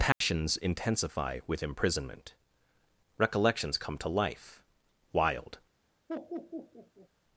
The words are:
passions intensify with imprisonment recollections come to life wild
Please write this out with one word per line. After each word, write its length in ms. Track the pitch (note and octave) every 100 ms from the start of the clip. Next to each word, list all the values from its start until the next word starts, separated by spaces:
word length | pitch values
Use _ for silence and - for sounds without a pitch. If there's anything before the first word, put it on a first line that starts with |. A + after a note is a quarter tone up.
passions 560 | - - - E2 D#2 -
intensify 840 | F#2 E2+ - A2 D#2+ - C2+ B1+
with 180 | - D#2+
imprisonment 720 | D#2 C#2 F#2 D#2+ C2 G1+ - _ _ _ _ _ _ _ _ -
recollections 580 | A2 G#2 A2 - D2+ -
come 220 | - D2+
to 100 | E2
life 540 | F#2 G2 - - - _ _ _ _ _
wild 480 | - D#2+ B1+ - - _ _ _ _ _ D#4+ - E4+ - D#4+ - A3+ - G3+ F#3 _ _